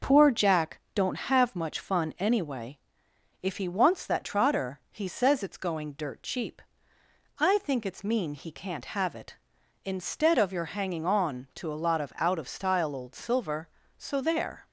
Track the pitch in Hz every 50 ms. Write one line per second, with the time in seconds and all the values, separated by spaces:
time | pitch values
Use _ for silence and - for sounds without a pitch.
0 | - - 269 294 302 294 233 - 208 196 190 175 160 - - - _ _ _ 214
1 | 190 190 - - - - 262 262 254 240 - 180 165 156 - - - - 196 175
2 | 156 156 - - 185 214 247 220 165 147 139 123 113 123 147 _ _ _ _ _
3 | _ _ _ _ _ _ _ _ - 190 - - 196 175 175 190 240 330 370 -
4 | - - 185 - - - - 202 220 285 277 170 131 123 143 _ _ _ _ -
5 | 208 180 - - 247 269 294 - 208 - - - - 180 160 156 151 151 139 -
6 | 156 143 - _ - - - 254 233 - _ - - _ _ _ _ _ _ _
7 | _ _ _ _ _ _ _ - 294 359 403 403 - - 277 240 196 196 - -
8 | - 202 233 226 180 147 147 139 - 170 - - - 196 170 131 - - - 208
9 | 190 175 147 113 - - - _ _ _ _ _ _ _ _ _ _ 196 190 185
10 | - - - _ 302 320 339 269 208 175 185 175 170 151 - 208 196 190 180 160
11 | 156 175 208 208 185 151 127 123 135 _ _ - - 160 151 151 165 170 165 156
12 | 147 135 - - 160 175 185 175 143 - - - - 190 185 180 165 151 143 131
13 | 127 123 - - - - 240 254 208 160 151 156 165 _ _ _ _ _ _ _
14 | - - 294 277 254 320 330 294 - 71 69 - - _